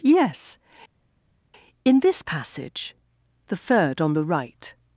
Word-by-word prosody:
"Yes, 310 +6 +3 1.3
in 260 +1 +6
this 375 0 +3
passage, - - -7 0.5
the - - -4
third 165 - +1
on 155 -1 +2
the 155 0 0
right." 135 -8 -5
170 Hz, 110 wpm, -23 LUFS, -, 1.3 s, in